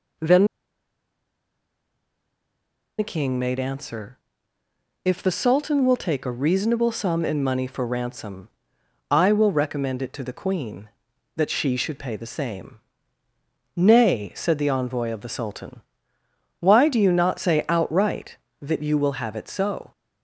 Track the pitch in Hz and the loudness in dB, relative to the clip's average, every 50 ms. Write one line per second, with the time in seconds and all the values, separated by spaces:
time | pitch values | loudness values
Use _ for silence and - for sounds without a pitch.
0 | _ _ _ _ 156 151 180 185 196 208 _ _ _ _ _ _ _ _ _ _ | _ _ _ _ 2 4 6 6 6 2 _ _ _ _ _ _ _ _ _ _
1 | _ _ _ _ _ _ _ _ _ _ _ _ _ _ _ _ _ _ _ _ | _ _ _ _ _ _ _ _ _ _ _ _ _ _ _ _ _ _ _ _
2 | _ _ _ _ _ _ _ _ _ _ _ _ _ _ _ _ _ _ _ - | _ _ _ _ _ _ _ _ _ _ _ _ _ _ _ _ _ _ _ -6
3 | 208 - - 160 143 131 127 127 127 127 127 127 131 135 135 135 - - 117 110 | -6 -4 -2 -2 0 0 0 0 0 -2 -2 -2 -2 -4 -4 -6 -8 -10 -10 -10
4 | 104 107 127 _ _ _ _ _ _ _ _ _ _ _ _ _ _ _ _ _ | -10 -12 -16 _ _ _ _ _ _ _ _ _ _ _ _ _ _ _ _ _
5 | _ 185 180 - - 185 - - - 247 247 285 294 - 302 285 262 254 254 240 | _ -2 -2 2 0 -2 -2 2 2 2 2 2 2 0 0 2 4 2 2 2
6 | - 175 151 131 - 127 120 120 139 156 180 190 202 226 233 226 233 233 226 - | 0 -2 -2 -2 -2 -6 -4 0 2 2 2 2 2 0 0 2 0 -2 -2 -2
7 | - 185 165 165 165 - 156 147 139 135 131 127 131 127 - - 127 117 123 123 | -2 0 0 0 0 0 0 0 0 0 0 0 -2 -4 -4 -4 -4 -2 -2 -2
8 | 123 120 120 - - 104 98 95 95 - _ _ _ _ _ _ _ _ _ _ | -4 -4 -6 -8 -10 -10 -10 -12 -14 -18 _ _ _ _ _ _ _ _ _ _
9 | _ _ 139 156 175 202 214 208 220 208 170 147 143 - - 143 139 131 127 123 | _ _ 2 4 4 4 4 4 2 2 2 0 0 0 -2 -4 -2 -2 -2 -4
10 | 135 120 - - 127 120 123 - - 185 196 175 131 107 107 107 107 - _ _ | -6 -6 -6 -8 -8 -8 -8 -6 -4 -4 -2 -2 -4 -6 -8 -12 -14 -18 _ _
11 | _ _ _ _ _ _ _ 160 156 - - - - 139 127 123 - - 143 - | _ _ _ _ _ _ _ -4 -2 -2 -2 -2 -2 -2 -2 -2 -4 -6 -8 -8
12 | - 131 110 101 113 - - - 143 120 101 95 - - - - _ _ _ _ | -8 -8 -8 -8 -8 -10 -6 -6 -6 -6 -6 -8 -12 -14 -20 -20 _ _ _ _
13 | _ _ _ _ _ _ _ _ _ _ _ _ _ _ _ 175 175 202 226 240 | _ _ _ _ _ _ _ _ _ _ _ _ _ _ _ 4 6 8 8 8
14 | 240 196 131 107 104 98 - - - - 160 143 143 143 135 131 127 120 127 123 | 6 4 2 0 -4 -8 -10 -4 0 0 0 2 2 0 0 0 -2 -2 -2 -2
15 | 120 117 113 104 113 120 - - 120 107 101 - 101 - - 117 _ _ _ _ | -2 -2 -4 -6 -8 -10 -6 -6 -6 -6 -6 -10 -12 -14 -14 -18 _ _ _ _
16 | _ _ _ _ _ _ _ _ _ _ _ _ 170 185 208 233 285 311 262 233 | _ _ _ _ _ _ _ _ _ _ _ _ 4 6 6 6 6 4 4 4
17 | 202 185 175 175 175 180 - - - 180 160 151 - - 165 170 160 - 151 180 | 4 4 4 4 2 2 0 -2 0 0 0 0 0 0 0 0 0 0 0 0
18 | 208 190 - - - - - _ _ _ _ _ 143 139 160 - 147 151 151 147 | 0 0 -2 -6 -8 -14 -20 _ _ _ _ _ -4 -4 -4 -2 0 -2 0 0
19 | 143 143 135 123 127 110 107 110 - - - - 190 208 180 - - - _ _ | 0 0 -2 -4 -6 -6 -6 -8 -10 -8 -4 -4 -4 -2 -4 -8 -10 -14 _ _
20 | _ _ _ _ | _ _ _ _